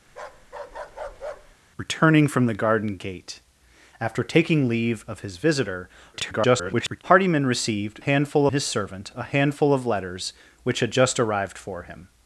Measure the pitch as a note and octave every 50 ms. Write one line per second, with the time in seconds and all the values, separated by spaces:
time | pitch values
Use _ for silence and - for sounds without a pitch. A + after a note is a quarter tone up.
0 | _ _ _ - - - - - - _ - A#4 - - - - - - - -
1 | D#4 - - - C5 D5 C#5 - - - _ _ _ _ _ - F#2+ - - -
2 | E3 D#3+ D#3 D3+ D3+ C#3 - C3 B2 A#2 A2 G#2 A2+ A2 A2 A2 G#2 G#2+ G2 F2
3 | - G2 F#2 F2 - - - - _ _ _ _ _ _ _ _ - _ _ -
4 | A2+ G#2+ - - A#2 - - D#3+ E3 - E3 D3+ C3+ A#2+ A#2 A#2 A#2 A#2 A#2 G#2+
5 | - - G#2+ - - G#2 F#2 F2 - D#3+ D#3 C3+ A#2 G2 F#2 F2+ F2+ - - -
6 | - - _ - - - - A2+ G#2+ B2 B2 - - F#2+ A2 A#2 - - G#2+ _
7 | - - F3 F#3+ G3 F#3 E3 D3 C#3 B2+ A#2+ - - - A2 G2+ G#2 G#2+ - -
8 | - D3 C#3 C#3 D3 C#3+ - D#3 C#3+ C#3 C3 C#3+ - - - A#2 G2 F#2 F#2+ F#2
9 | G#2 - - B2 G#2+ - - C#3 C#3 D3 C#3+ - D#3 C#3+ C#3+ C3 B2 A#2+ G#2+ G2
10 | F#2+ F2+ F2+ F#2+ - - - - - - _ _ _ B2+ A#2+ - - - - B2+
11 | C3 A#2+ - - A#2+ A2 G#2+ G2+ G2 F#2 - - - G#2 F#2 F2 F2 F2+ F2 E2+
12 | F#2 - _ _ _